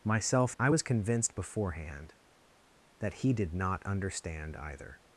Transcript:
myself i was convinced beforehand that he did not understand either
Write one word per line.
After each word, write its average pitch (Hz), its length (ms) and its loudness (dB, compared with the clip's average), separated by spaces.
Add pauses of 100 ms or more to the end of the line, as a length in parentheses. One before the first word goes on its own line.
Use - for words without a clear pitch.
myself 120 540 2
i 127 120 4
was 156 160 4
convinced 117 520 2
beforehand 80 760 -4 (880)
that - 160 -2
he 131 180 2
did 104 180 0
not 92 320 0
understand 85 720 -4
either 67 460 -12 (160)